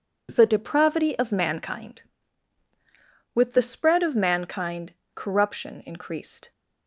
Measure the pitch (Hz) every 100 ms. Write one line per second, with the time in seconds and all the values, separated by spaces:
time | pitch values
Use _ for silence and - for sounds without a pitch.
0 | _ _ - - 220 214 - 294 311 311
1 | 311 - 233 196 165 165 - - - -
2 | _ _ _ _ _ _ _ _ _ _
3 | _ _ _ 233 240 247 233 - 320 349
4 | 339 247 185 180 180 - 175 175 170 _
5 | _ - - 196 202 - - - - 170
6 | - 160 - - - _ _ _